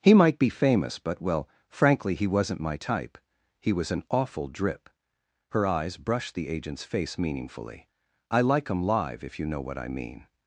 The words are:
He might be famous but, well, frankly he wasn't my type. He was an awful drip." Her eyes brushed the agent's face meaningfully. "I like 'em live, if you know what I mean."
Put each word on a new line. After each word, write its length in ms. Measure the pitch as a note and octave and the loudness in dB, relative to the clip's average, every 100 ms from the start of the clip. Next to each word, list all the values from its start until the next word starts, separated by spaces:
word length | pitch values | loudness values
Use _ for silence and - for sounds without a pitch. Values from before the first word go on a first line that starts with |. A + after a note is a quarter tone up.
He 120 | - | 10
might 240 | G#3 E3 D3+ | 10 8 4
be 100 | B2 | 0
famous 480 | - C#3 A2+ C2 - | 2 2 4 0 -6
but, 240 | E2 F2 | -6 -4
well, 260 | F2 E2 C#2 _ _ | -2 -2 -4 _ _
frankly 460 | - C#3+ C#3 G2+ | 2 4 4 0
he 100 | E2+ | -2
wasn't 340 | G2+ G2+ G2+ F#2+ | 0 2 0 -4
my 160 | D#2+ | -4
type. 440 | D2+ - G#2 A#1+ - _ _ _ _ | -6 -4 -6 -6 -18 _ _ _ _
He 140 | A2+ | -2
was 180 | F2 D#2+ | -2 -2
an 120 | E2+ - | -4 -2
awful 380 | B2 C3 - C#2 | -4 -2 -6 -10
drip." 420 | - F#2+ - _ _ _ _ _ _ _ | -4 -4 -4 _ _ _ _ _ _ _
Her 160 | A2 G2 | -2 0
eyes 320 | E2 E2 E2+ | -2 -4 -8
brushed 380 | D2+ A#2+ - - | -4 -4 -4 -8
the 120 | D2 | -6
agent's 360 | D#2+ D2+ C#2+ | -6 -6 -10
face 340 | - G#2 D#2 - | -6 -6 -6 -4
meaningfully. 720 | E2+ C2+ B1+ - A1+ A1 _ _ _ _ _ | -4 -4 -8 -12 -14 -16 _ _ _ _ _
"I 120 | A#2 | 0
like 280 | B2 D3 C#3+ | 2 0 -2
'em 140 | F#2 | -2
live, 400 | F2+ A2 D2 A#1 | 0 -2 -2 -8
if 160 | C2+ - | -12 -6
you 60 | D#2 | -6
know 140 | D2 | -4
what 160 | C2 C2 | -6 -8
I 100 | B1 | -8
mean." 400 | C2 A#1 A#1+ - _ | -8 -10 -14 -20 _